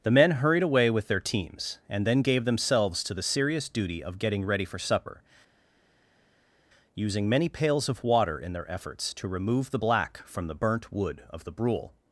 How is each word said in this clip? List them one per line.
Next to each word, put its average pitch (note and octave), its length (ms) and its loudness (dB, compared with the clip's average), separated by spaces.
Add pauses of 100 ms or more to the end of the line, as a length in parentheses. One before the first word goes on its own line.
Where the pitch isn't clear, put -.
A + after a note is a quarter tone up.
The A2 80 2
men D3 200 8
hurried D#3 320 2
away C3 260 4
with A2 180 0
their G2 120 2
teams, - 580 -4 (100)
and G2+ 200 0
then B2+ 160 4
gave B2+ 220 2
themselves A2 580 2
to - 100 -6
the F#2 80 -4
serious C#3+ 480 -2
duty E2+ 340 -2
of F2+ 140 -8
getting G#2 260 0
ready G2 220 0
for F2+ 140 -12
supper, - 420 -2 (1700)
using G#2 320 -2
many C#3+ 220 2
pails D3 400 0
of B2+ 120 -4
water A2 380 2
in F2 140 -8
their F2 180 -8
efforts - 440 -10
to - 120 -8
remove G#2 440 -2
the C3 80 -4
black A2 480 0
from F2 220 -8
the D#2 80 -6
burnt A2+ 360 -2
wood F#2+ 380 -4
of - 160 -14
the - 80 -12
brule. A2+ 400 -4 (180)